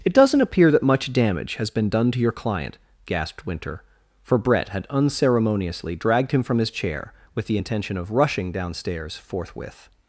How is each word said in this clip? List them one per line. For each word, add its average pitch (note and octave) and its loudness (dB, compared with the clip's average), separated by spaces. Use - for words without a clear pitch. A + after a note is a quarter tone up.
"It - 0
doesn't C4+ 6
appear F3 6
that D3 4
much C3 2
damage G#2+ 0
has A2 -6
been G#2+ 0
done A#2 2
to B2 -4
your A#2 2
client," F#2 -6
gasped D#2+ -6
Winter, D#2 -8
for C3 2
Brett A2+ 2
had F#2+ -6
unceremoniously A2+ 0
dragged A#2 0
him C3+ 2
from A#2+ -2
his A2+ 0
chair - -6
with G#2+ -4
the G#2+ -2
intention G2+ -4
of F2+ -6
rushing A2 -2
downstairs F2 -8
forthwith. - -12